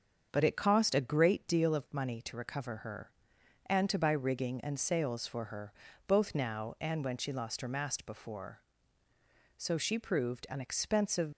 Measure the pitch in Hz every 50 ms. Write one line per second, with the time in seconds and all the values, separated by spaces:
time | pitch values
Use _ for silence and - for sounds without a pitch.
0 | _ _ _ _ _ _ - 143 143 - - - - 202 208 220 220 - - 139
1 | 131 - 151 151 165 175 208 - _ - 170 165 160 160 156 147 - _ - 143
2 | 131 127 117 113 - - - 117 120 - - 143 127 127 110 107 - 113 104 101
3 | 104 - _ _ _ _ _ _ _ _ _ _ _ - 196 190 196 196 - 175
4 | 160 151 156 143 127 131 131 123 135 123 127 123 - 147 143 135 - - 180 165
5 | 156 127 120 117 - - - 120 113 104 113 104 104 104 _ - - - - -
6 | _ - - 208 208 - - 151 127 117 110 110 110 113 - _ - 156 160 160
7 | 135 131 123 123 - 147 135 131 117 110 - - 139 123 127 139 147 131 - -
8 | - - 107 - - 117 107 101 95 107 107 - _ _ _ _ _ _ _ _
9 | _ _ _ _ _ _ _ _ _ _ _ _ - - 170 156 - - 214 233
10 | - - 190 147 123 120 127 - - - 139 139 127 - - - - - 220 208
11 | 208 - - - 165 151 143